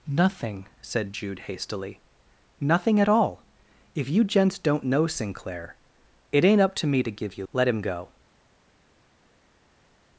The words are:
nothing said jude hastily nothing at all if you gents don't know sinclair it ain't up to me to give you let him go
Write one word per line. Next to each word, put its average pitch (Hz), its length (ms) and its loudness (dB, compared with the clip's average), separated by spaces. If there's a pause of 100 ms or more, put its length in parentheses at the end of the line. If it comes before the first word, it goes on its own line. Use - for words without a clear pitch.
nothing 139 600 -2 (140)
said 104 320 -4
jude 98 280 -8
hastily 98 600 -10 (600)
nothing 180 400 2
at 202 80 4
all 202 340 2 (520)
if 131 140 -4
you 190 160 2
gents 190 340 2
don't 147 260 0
know 135 220 2
sinclair 95 720 -8 (560)
it 147 120 4
ain't 202 160 6
up 190 160 4
to - 100 -4
me 135 160 2
to 120 80 -2
give 104 280 -8
you 98 140 -6
let 127 160 2
him 110 120 0
go 90 340 -6 (2000)